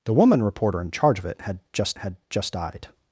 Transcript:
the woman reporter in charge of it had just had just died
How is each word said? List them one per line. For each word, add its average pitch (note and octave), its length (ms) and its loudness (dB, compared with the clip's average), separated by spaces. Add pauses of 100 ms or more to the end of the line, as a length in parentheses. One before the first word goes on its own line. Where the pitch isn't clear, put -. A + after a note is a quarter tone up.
the A2+ 80 0
woman F3+ 280 6
reporter G2+ 400 0
in F2 100 -8
charge C3 280 2
of F#2 60 -12
it - 160 -8
had F#2+ 180 -8 (140)
just - 240 -2
had F#2 180 -8 (140)
just - 240 -4
died E2 340 -8 (240)